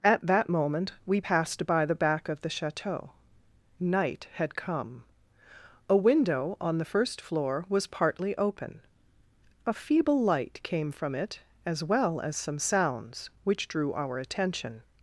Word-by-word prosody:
At 205 Hz, -2 st, +6 dB
that 190 Hz, +4 st, +4 dB
moment 160 Hz, +2 st, 0 dB
we 195 Hz, +2 st, +2 dB
passed 165 Hz, -5 st, +1 dB
by 165 Hz, -3 st, +4 dB
the 170 Hz, +2 st, +1 dB
back 155 Hz, -1 st, +1 dB
of 155 Hz, -1 st, -4 dB
the 165 Hz, -, -3 dB
chateau. 155 Hz, -1 st, -5 dB, 0.7 s
Night 185 Hz, +2 st, 0 dB
had 160 Hz, -3 st, -2 dB
come. 125 Hz, -, -5 dB, 0.8 s
A 195 Hz, -, +7 dB
window 200 Hz, -, +4 dB
on 165 Hz, -1 st, 0 dB
the 165 Hz, -, -1 dB
first 210 Hz, +9 st, 0 dB
floor 145 Hz, -1 st, -2 dB
was 200 Hz, -1 st, +2 dB
partly 180 Hz, +3 st, 0 dB
open. 200 Hz, 0 st, -3 dB, 0.9 s
A 230 Hz, -, +2 dB
feeble 295 Hz, 0 st, +3 dB
light 170 Hz, -, +1 dB
came 155 Hz, -4 st, -2 dB
from 145 Hz, -2 st, -4 dB
it 195 Hz, +10 st, -5 dB, 0.3 s
as 165 Hz, -1 st, -2 dB
well 205 Hz, -3 st, +2 dB
as 150 Hz, 0 st, -4 dB
some 150 Hz, -1 st, -3 dB
sounds 140 Hz, -, 0 dB, 0.2 s
which 200 Hz, 0 st, +1 dB
drew 150 Hz, -3 st, -1 dB
our 135 Hz, -3 st, -4 dB
attention. 130 Hz, -, -3 dB
165 Hz, 150 wpm, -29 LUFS, 150-195 Hz, 0.9 s, A